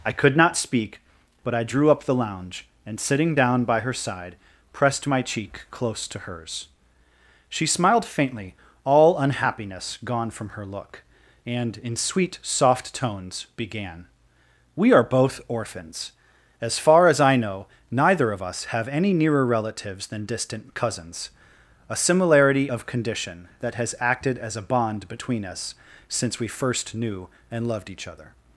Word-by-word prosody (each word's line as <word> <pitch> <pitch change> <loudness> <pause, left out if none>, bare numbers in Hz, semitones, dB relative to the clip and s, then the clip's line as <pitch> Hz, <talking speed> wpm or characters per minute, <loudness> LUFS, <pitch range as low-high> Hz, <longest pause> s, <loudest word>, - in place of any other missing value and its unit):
I - - -1
could 145 -1 +4
not 165 +1 +6
speak, 120 -10 -2 0.4
but 120 - -4
I 115 -1 0
drew 140 +7 +4
up 145 0 +2
the 135 - +1
lounge, 95 -7 -6 0.2
and 110 0 -10
sitting 155 +3 +1
down 125 -3 +3
by 115 -2 +1
her 130 +2 -3
side, 90 -7 -7 0.4
pressed 140 0 +1
my 135 -2 +1
cheek 115 -4 -7
close - - -5
to - - -11
hers. 80 -2 -10 0.8
She 160 - -2
smiled 180 +8 +4
faintly, 130 - -3 0.3
all 155 +5 +7
unhappiness 110 -9 -2
gone 115 -2 -3
from 105 -1 -11
her 105 -3 -12
look, 100 0 -13 0.4
and 120 -3 -4
in 115 -1 -6
sweet, 180 -2 0
soft 125 0 +2
tones, 100 -8 -6
began: 100 -7 -9 0.7
"We 220 +10 +5
are 120 - +8
both 130 +2 +2
orphans. 95 -8 -8 0.5
As 115 -1 -1
far 165 +3 +8
as - - +5
I 135 -2 +7
know, 100 -5 -3 0.3
neither 145 - +4
of 100 -1 -7
us 90 0 -7
have 115 +1 -3
any 165 +8 +1
nearer 155 -6 +3
relatives 110 -4 -3
than 105 -1 -9
distant 115 0 -7
cousins; 85 -8 -5 0.6
a - - -5
similarity 140 -7 +5
of 120 -2 -6
condition 105 -7 -6
that 120 -1 -4
has 120 -1 -4
acted 125 +1 0
as 115 -1 -8
a 115 - -7
bond 110 -4 -2
between 115 -1 -6
us 90 -3 -8 0.3
since 120 -4 -2
we 115 - -4
first 125 0 -3
knew 105 -5 -7 0.2
and 115 0 -5
loved 110 -5 -5
each 95 - -11
other. - - -18
120 Hz, 160 wpm, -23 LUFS, 105-140 Hz, 0.8 s, are